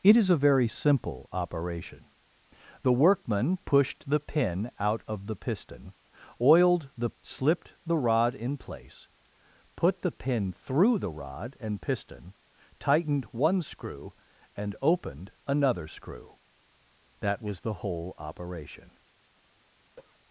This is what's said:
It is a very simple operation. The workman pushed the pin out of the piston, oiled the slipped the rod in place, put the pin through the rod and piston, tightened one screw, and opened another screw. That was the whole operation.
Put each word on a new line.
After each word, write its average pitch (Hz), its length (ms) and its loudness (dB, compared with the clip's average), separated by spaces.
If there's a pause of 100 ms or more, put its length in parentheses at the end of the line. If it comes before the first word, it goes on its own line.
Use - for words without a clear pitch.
It 214 140 10
is 196 140 4
a 170 60 6
very 135 300 4
simple 87 640 0
operation. 85 720 -4 (760)
The 127 120 4
workman 139 720 2
pushed - 440 0
the 143 100 0
pin 104 600 -2
out 104 280 -2
of 101 200 -6
the 110 80 -4
piston, 92 580 -8 (460)
oiled 175 580 4
the 117 240 -2
slipped - 520 -2 (120)
the 165 120 0
rod 120 380 2
in 123 220 -4
place, 67 540 -14 (680)
put - 260 0
the 170 80 0
pin 107 420 -2
through 185 460 2
the 104 100 -2
rod 76 500 -8
and 104 220 -4
piston, 87 540 -6 (440)
tightened 143 520 0
one 160 320 0
screw, 78 500 -10 (420)
and 104 280 -6
opened 101 480 -2 (160)
another 131 400 0
screw. - 500 -14 (840)
That 101 200 -2
was 104 200 -6
the 107 200 -6
whole 87 380 -4
operation. 82 800 -10 (1300)